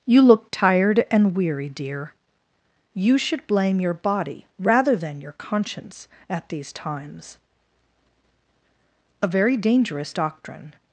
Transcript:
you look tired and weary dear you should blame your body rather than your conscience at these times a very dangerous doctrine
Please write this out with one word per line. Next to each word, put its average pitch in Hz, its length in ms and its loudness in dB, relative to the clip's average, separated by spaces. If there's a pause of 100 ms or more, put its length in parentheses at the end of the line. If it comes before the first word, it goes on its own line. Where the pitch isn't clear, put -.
you 254 160 6
look 240 300 6
tired 196 600 2
and 208 240 2
weary 151 340 -2
dear 143 440 -10 (800)
you 220 240 2
should - 300 -4
blame 190 320 0
your 180 140 -2
body 185 540 -4 (100)
rather 240 380 2
than 151 240 -8
your 147 140 -16
conscience - 760 -8 (200)
at 180 220 -8
these 147 220 -10
times 151 640 -12 (1800)
a 196 60 -2
very 196 280 0
dangerous 208 580 0
doctrine 151 640 -8 (180)